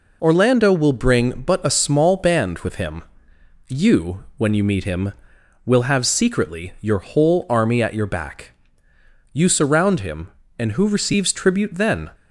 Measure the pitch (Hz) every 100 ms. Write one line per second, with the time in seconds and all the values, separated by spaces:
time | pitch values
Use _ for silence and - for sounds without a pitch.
0 | _ _ 160 170 220 254 208 180 147 123
1 | 127 123 120 127 131 190 143 - - 143
2 | 165 190 175 170 98 85 92 - 85 80
3 | - - _ _ - - - 131 214 139
4 | 82 95 - - 110 104 101 98 98 90
5 | 98 - - _ _ _ - 123 123 135
6 | 123 - 233 233 87 82 90 - 107 101
7 | - 147 156 175 - 117 110 120 110 107
8 | 104 90 73 - - _ _ _ _ _
9 | _ _ _ 127 180 - 135 156 196 175
10 | 95 76 87 _ _ - 113 104 214 208
11 | - 196 185 - 190 190 202 170 214 98
12 | 78 - _